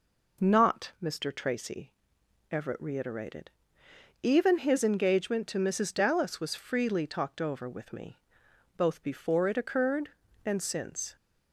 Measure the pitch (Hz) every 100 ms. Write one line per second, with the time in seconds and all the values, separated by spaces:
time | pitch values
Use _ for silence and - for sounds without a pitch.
0 | _ _ _ _ 190 214 226 - - _
1 | 165 - 143 - 135 123 - - 135 _
2 | _ _ _ _ _ 156 147 - 156 135
3 | 127 113 107 - - _ _ _ - -
4 | - _ 240 294 370 359 269 294 220 202
5 | 190 190 - 226 196 196 190 - 196 -
6 | 208 339 247 - 156 - - 247 240 190
7 | 151 - 139 - 160 135 127 117 - -
8 | - - _ _ _ _ _ - 170 -
9 | 143 135 - 165 185 214 240 262 254 294
10 | 294 _ _ _ - 202 - 165 117 -
11 | - - _ _ _